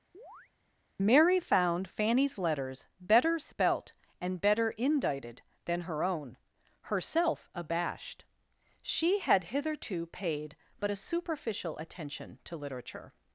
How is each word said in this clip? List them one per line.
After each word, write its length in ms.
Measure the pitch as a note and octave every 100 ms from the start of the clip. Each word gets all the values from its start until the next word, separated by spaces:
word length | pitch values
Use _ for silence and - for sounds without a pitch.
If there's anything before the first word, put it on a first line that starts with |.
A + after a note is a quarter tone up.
| _ F4+ D5 C6+ - _ _ _ _ -
Mary 380 | G3 C4 E4 F#4
found 500 | - F#3+ F3+ E3+ F#3+
Fanny's 480 | - G#3+ A#3+ C#4 G3+
letters 480 | F3 C#3+ C3 C3 - _
better 400 | F3+ A3 D#4 E4
spelt 540 | - - F3+ B2+ - _ _ _
and 180 | F3+ F#3
better 300 | G#3 G#3+ A3+
indited 720 | - C4 D4+ F#3 C#3 B2 A#2 _ _
than 200 | - F3
her 200 | E3+ D#3
own, 340 | F3+ E3 C#3 A2 _ _ _ _
herself 680 | - G3 - D#4+ E4 C#3+ -
abashed. 720 | - D#3+ E3+ E3 F2 - - - _ _ _ _ _
She 380 | - - E4 G4
had 260 | C#4 G3
hitherto 640 | F3 C4+ D4+ D4+ - F3 E3
paid 500 | - E3+ D3+ D3+ - _ _
but 140 | G3+
a 60 |
superficial 840 | G3+ - E4+ F4 D#4 - G3+ F3 C3+
attention 640 | D#3+ - D3 - A2 A#2 -
to 100 | D#3+
literature. 580 | C#3+ B2+ - - C3 _ _